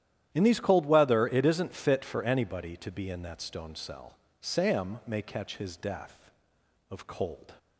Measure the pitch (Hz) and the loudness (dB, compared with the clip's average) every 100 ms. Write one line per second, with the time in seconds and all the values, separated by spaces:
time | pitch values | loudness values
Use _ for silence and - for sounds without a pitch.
0 | _ _ _ 151 220 233 - 180 147 156 | _ _ _ 4 4 4 4 4 6 6
1 | 139 113 117 127 139 165 170 - - 135 | 8 4 4 4 4 2 -4 -2 2 2
2 | - 113 107 131 101 92 87 85 - 92 | 0 -4 0 0 0 -6 -8 -10 -10 -8
3 | 95 87 87 82 - 90 80 80 - 69 | -6 -6 -10 -12 -12 -12 -12 -14 -14 -14
4 | 60 _ _ _ - - 196 131 92 113 | -16 _ _ _ -4 0 0 0 -4 -8
5 | - 107 101 110 98 - 98 82 101 92 | -6 -6 -4 -10 -8 -8 -10 -6 -8 -8
6 | 95 - _ _ _ _ _ _ _ 95 | -12 -20 _ _ _ _ _ _ _ -16
7 | - - 92 - - - _ | -14 -6 -6 -6 -18 -20 _